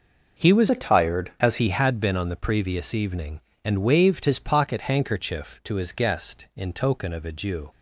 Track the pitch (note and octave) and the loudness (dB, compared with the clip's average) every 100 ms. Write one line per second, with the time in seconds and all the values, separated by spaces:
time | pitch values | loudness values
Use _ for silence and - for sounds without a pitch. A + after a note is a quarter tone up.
0 | _ _ _ _ E3 G3+ A3+ B3 - G2 | _ _ _ _ 4 6 4 2 4 4
1 | E2 F2 F2+ _ A#2+ - A2+ F2+ C3+ A#2 | 4 0 -4 _ 0 2 0 2 0 0
2 | G2+ F#2 F2 E2+ - G#2+ F#2 F2+ - A2+ | 0 0 -2 -4 -2 -2 0 -4 -4 -4
3 | G#2 F2+ D#2 D2+ _ _ G#2+ G2 G#2 D#3 | -2 -4 -8 -12 _ _ -2 0 2 4
4 | F#3+ - - C3 - D3 - A2 - C3+ | 4 2 0 0 0 0 0 -4 -2 -2
5 | C3 G2 - D#2+ - - - G2+ F2 - | 0 -4 -4 -6 -8 -16 -6 -4 -4 -2
6 | A#2 E2 - - - - F#2 - C3+ C3 | -2 -2 -6 -12 -16 -8 -8 -2 -2 -2
7 | F#2 E2 D#2+ D#2+ G2+ E2+ C#2+ _ | -4 -6 -8 -6 -6 -6 -8 _